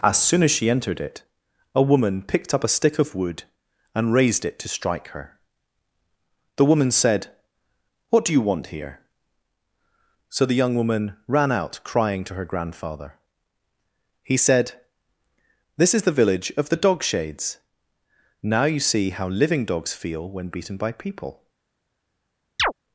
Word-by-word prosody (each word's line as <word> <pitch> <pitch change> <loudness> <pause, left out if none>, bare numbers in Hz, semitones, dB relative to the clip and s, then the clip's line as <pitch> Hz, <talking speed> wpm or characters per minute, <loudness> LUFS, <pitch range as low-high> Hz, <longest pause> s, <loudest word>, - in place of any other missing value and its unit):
As 105 -1 +6
soon 170 +12 +5
as 155 -3 +5
she 120 -7 +2
entered 120 -8 -1
it, - - -9 0.5
a - - +5
woman 120 -9 +3
picked - - -3
up - - +1
a - - +3
stick 150 -1 +2
of 150 -1 0
wood 90 -3 -5 0.5
and 115 +1 0
raised 125 -5 +4
it - - -6
to - - -8
strike - - -4
her. - - -15 1.2
The 140 - +5
woman 145 -4 +4
said, - - +4 0.8
"What 230 -1 +4
do 165 - +1
you 140 - +5
want 100 -7 -2
here?" 75 -4 -12 1.3
So 135 - +1
the 125 -1 0
young 125 -2 +2
woman 110 -3 -2
ran 145 +1 +2
out, 95 - -3
crying 105 -5 -1
to 95 - -11
her 95 0 -7
grandfather. 80 -4 -8 1.1
He 130 - 0
said, 125 -1 +4 1.0
"This 175 +3 +6
is 225 -3 +2
the 180 -7 0
village 95 -6 +2
of 150 0 -1
the 165 0 -1
dog 190 -2 +3
shades. 75 -2 -3 0.8
Now 110 +4 +1
you 150 0 +1
see 105 -8 +2
how 95 0 -6
living 140 - +1
dogs 85 -4 -4
feel 80 +1 -8
when 95 -2 -9
beaten 90 +3 -10
by 110 +3 -4
people." 195 +6 -11
115 Hz, 155 wpm, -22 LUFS, 95-140 Hz, 1.3 s, As